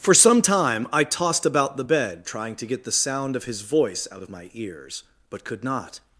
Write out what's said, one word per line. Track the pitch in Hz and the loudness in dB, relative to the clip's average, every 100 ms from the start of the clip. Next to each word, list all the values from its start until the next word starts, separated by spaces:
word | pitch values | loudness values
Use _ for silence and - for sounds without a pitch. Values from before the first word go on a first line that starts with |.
For | - | 6
some | 175 226 240 | 8 8 8
time | 196 196 143 110 123 | 4 2 2 0 0
I | 147 | 0
tossed | 151 - 175 160 | 0 0 0 2
about | 156 143 139 131 | 2 2 0 -4
the | |
bed | 127 160 110 85 | 0 0 0 -6
trying | - 110 113 | -12 -8 -8
to | 110 | -8
get | 113 127 | -6 -6
the | 117 | -2
sound | - 139 135 135 | -2 -2 -4 -4
of | 127 | -6
his | 123 107 | -6 -10
voice | 104 156 120 90 - | 0 2 2 -2 -12
out | 98 | -14
of | 95 | -14
my | 92 90 | -16 -16
ears, | 113 104 80 67 - _ _ _ | -10 -10 -12 -14 -16 _ _ _
but | 101 | -14
could | - 107 | -10 -8
not. | 127 131 - - _ | -6 -6 -8 -18 _